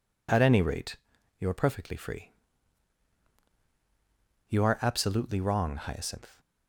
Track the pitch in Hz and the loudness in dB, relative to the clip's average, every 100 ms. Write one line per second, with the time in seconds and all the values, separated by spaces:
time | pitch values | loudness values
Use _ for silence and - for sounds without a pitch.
0 | _ _ - 113 131 113 80 - - - | _ _ 0 4 6 6 4 -2 -8 -14
1 | _ _ _ _ 95 90 143 - - - | _ _ _ _ -4 0 0 -2 -12 -12
2 | - - - _ _ _ _ _ _ _ | -8 -10 -12 _ _ _ _ _ _ _
3 | _ _ _ _ _ _ _ _ _ _ | _ _ _ _ _ _ _ _ _ _
4 | _ _ _ _ _ 104 107 110 120 - | _ _ _ _ _ 2 2 2 0 -2
5 | 104 104 - 98 95 101 82 71 - 67 | -2 -2 -2 -2 0 0 -2 -4 -8 -10
6 | - - - _ _ _ | -10 -12 -18 _ _ _